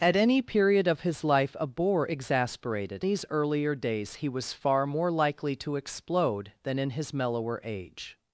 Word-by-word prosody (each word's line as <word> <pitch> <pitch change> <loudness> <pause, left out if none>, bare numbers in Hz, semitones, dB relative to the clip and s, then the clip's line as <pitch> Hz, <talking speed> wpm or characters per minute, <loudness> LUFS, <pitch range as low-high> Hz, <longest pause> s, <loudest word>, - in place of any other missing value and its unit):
At 175 +1 +6
any 240 +6 +6
period 200 -5 +4
of 165 -3 +2
his 170 -3 -2
life 140 -2 +3
a 160 - -1
bore 170 +4 +1
exasperated 125 - -2
these 195 0 0
earlier 150 -1 +1
days 110 -5 -4
he 150 - -3
was 130 -3 -4
far 135 -1 +2
more 160 +5 0
likely 150 -2 +1
to 145 +1 -5
explode 140 - -2
than 135 0 -2
in 135 0 -1
his 150 +2 -6
mellower 120 -3 -2
age. 100 -6 -10
145 Hz, 175 wpm, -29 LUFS, 125-170 Hz, -, At